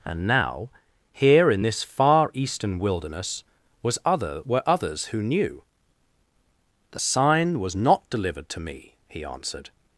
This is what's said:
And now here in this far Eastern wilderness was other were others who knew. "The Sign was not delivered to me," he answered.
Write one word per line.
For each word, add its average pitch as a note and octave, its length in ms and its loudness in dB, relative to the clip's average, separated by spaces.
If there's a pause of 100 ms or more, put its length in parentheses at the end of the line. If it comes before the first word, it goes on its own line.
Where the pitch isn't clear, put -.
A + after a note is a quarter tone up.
And E2+ 200 -4
now G2+ 440 0 (420)
here C#3+ 400 6
in G2+ 140 2
this A2+ 200 -2
far D3+ 500 4
Eastern A2 460 -4
wilderness F2 640 -4 (400)
was A#2+ 220 -2
other G2+ 400 0
were A#2+ 200 0
others F#2 420 -2
who A2 160 -4
knew. B2+ 400 -2 (1300)
"The - 100 -12
Sign D#3 640 0
was F#2 140 -4
not B2 360 2
delivered F2+ 400 -4
to - 100 -8
me," D#2+ 360 -12 (120)
he D#2 160 -12
answered. C#2 460 -12 (280)